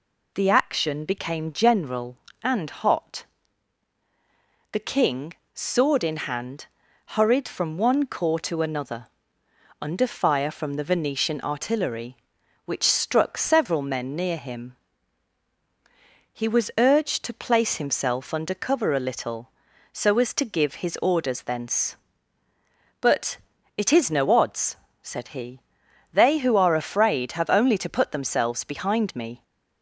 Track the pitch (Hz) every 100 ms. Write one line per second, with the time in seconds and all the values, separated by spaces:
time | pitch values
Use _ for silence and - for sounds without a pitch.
0 | _ _ _ - 190 226 - - 156 147
1 | 151 196 - 165 160 - 233 220 143 123
2 | 123 127 - _ 247 240 156 - 214 135
3 | _ - - _ _ _ _ _ _ _
4 | _ _ _ _ _ _ _ 214 - 277
5 | 214 127 151 - _ - - - 277 285
6 | 165 156 - 123 123 139 - _ _ _
7 | _ - 214 262 - - 165 160 233 277
8 | 277 - 165 160 - 165 160 151 139 120
9 | 123 _ _ _ _ _ _ _ 147 180
10 | 247 - 170 143 143 - 147 143 147 180
11 | 147 139 - 151 - 147 - 220 156 113
12 | 120 - _ _ _ _ - - - -
13 | - 233 - - - 320 247 160 139 131
14 | 127 151 185 131 127 120 123 - _ _
15 | _ _ _ _ _ _ _ _ _ _
16 | _ _ _ - 220 233 214 - 247 294
17 | 302 - - - - 226 233 - 143 -
18 | 131 123 - 156 160 185 - 262 196 139
19 | 127 - 117 113 120 _ _ _ _ -
20 | 208 208 247 - 233 165 143 - 175 -
21 | 185 175 135 127 - 123 120 - - -
22 | _ _ _ _ _ _ _ _ _ _
23 | 240 - - - _ _ _ - 202 330
24 | - 151 139 233 117 - - - _ _
25 | - 135 - 135 120 131 _ _ _ _
26 | _ 175 247 311 254 214 180 156 - 202
27 | 220 143 123 160 170 196 254 214 - -
28 | - 143 135 135 117 120 - 143 190 226
29 | 208 - 117 123 _ _ _ _